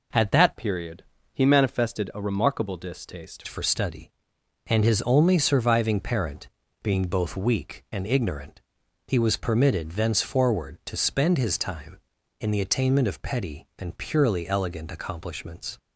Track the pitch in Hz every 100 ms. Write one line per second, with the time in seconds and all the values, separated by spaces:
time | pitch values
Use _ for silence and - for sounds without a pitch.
0 | _ 117 110 139 175 - 107 90 82 82
1 | - _ _ - 135 143 135 - 120 -
2 | 98 107 101 98 120 - 101 90 90 85
3 | - 87 82 - - - - - 98 80
4 | - _ _ _ _ _ - 113 110 104
5 | 120 135 170 180 - 135 117 117 110 104
6 | - 117 80 73 - _ _ _ 110 95
7 | 92 92 87 - 107 107 - - _ 104
8 | 98 135 107 71 73 - _ _ _ _
9 | _ 127 113 - - 113 139 98 78 87
10 | 113 110 - 131 127 98 71 85 - 107
11 | - - 156 160 117 - - 90 - -
12 | _ _ _ _ 107 104 95 - 131 139
13 | 113 - - 127 95 71 - - 90 -
14 | - 156 131 90 85 98 92 85 80 80
15 | - 85 - 85 98 85 - - _